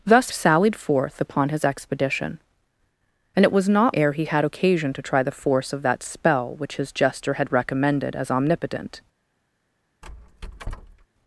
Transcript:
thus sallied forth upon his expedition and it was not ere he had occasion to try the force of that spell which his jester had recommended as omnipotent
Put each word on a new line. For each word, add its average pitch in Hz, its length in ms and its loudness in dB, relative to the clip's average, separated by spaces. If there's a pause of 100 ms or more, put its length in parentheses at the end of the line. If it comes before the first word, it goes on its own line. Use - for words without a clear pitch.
thus 233 280 6
sallied 185 420 4
forth 143 460 -2
upon 143 300 0
his 151 140 -2
expedition - 760 -4 (960)
and 196 80 6
it - 80 4
was 190 160 2
not 208 280 4
ere 147 200 2
he 156 120 -4
had 151 180 0
occasion 156 520 0
to 143 80 -10
try 135 200 0
the 127 140 -4
force 131 340 0
of 143 120 -8
that 123 200 -2
spell 131 520 0
which 143 220 -8
his 139 160 -6
jester 139 420 0
had 143 180 -2
recommended 135 640 0
as 135 160 -6
omnipotent 135 720 -2 (2250)